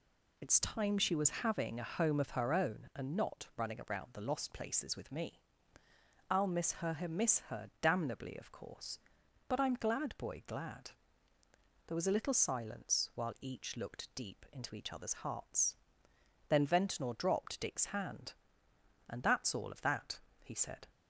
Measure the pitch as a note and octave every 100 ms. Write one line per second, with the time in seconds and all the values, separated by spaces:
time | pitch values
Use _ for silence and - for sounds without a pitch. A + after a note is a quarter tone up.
0 | _ _ _ _ C#3+ - - - G#3 G3+
1 | - D#3 D3+ - A3+ G3+ A#2 A#2 A#2 -
2 | D#3+ D3 C#3 C3+ A#2+ E3+ D3 A2 A#2 -
3 | C3 F3+ - - - - A2 A2 - G2+
4 | - G#2+ A2 D3+ - - - - - -
5 | - C#3+ E3 - _ _ _ - _ -
6 | _ _ _ F#3+ G3 F3 E3+ - E3 D3+
7 | E3+ D#3+ A3+ - - A2 G#2 _ D#3+ F#3
8 | D3 A2 - - - - - - - -
9 | _ _ _ _ _ B3+ C4+ B3 A3 A#3+
10 | D4 - A2+ - - A#2 D#3+ A#2+ - -
11 | _ _ _ _ _ _ _ _ - E3+
12 | F3 G#3 - B3+ - B2+ A2+ A2+ - -
13 | - - A#2 - C3 - - B2 G#2 -
14 | - - G#2 - - C3+ A#2+ G#2+ - -
15 | F2 - D3 A2+ - - - - _ _
16 | _ _ _ _ _ D3 C#3+ F3 G3 -
17 | B2+ A#2 F#3 C#3 - - - - - G3+
18 | F3 A#2+ - - _ _ _ _ _ _
19 | - A#2+ F3+ - - A#2 G2+ G2 C#3 C#3
20 | - - - - - - - - - _